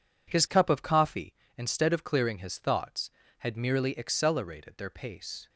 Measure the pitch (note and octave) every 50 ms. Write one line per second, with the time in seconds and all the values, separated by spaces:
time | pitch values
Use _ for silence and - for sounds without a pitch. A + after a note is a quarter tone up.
0 | _ _ _ _ _ - - E3+ - - - F#3+ F3+ - D3+ - - - D#3+ D#3
1 | D#3 - - G2 D#2 - _ _ _ _ _ - A#2+ A#2 - - D#3 D#3+ E3+ D#3+
2 | _ - - C3+ A#2+ A#2 G#2+ F#2 F#2+ F2+ - - _ C3+ B2 F2+ - - _ -
3 | - - _ _ _ _ _ _ - B2 G#2+ A2+ A#2+ B2 C3+ C3+ B2+ C3+ C#3 -
4 | A#2+ - - - D#3 D#3 E3 C#3 G2+ E2+ D#2+ D2 - - - - G2+ F#2+ _ -
5 | - A#2+ F2+ E2+ - - - - - _ _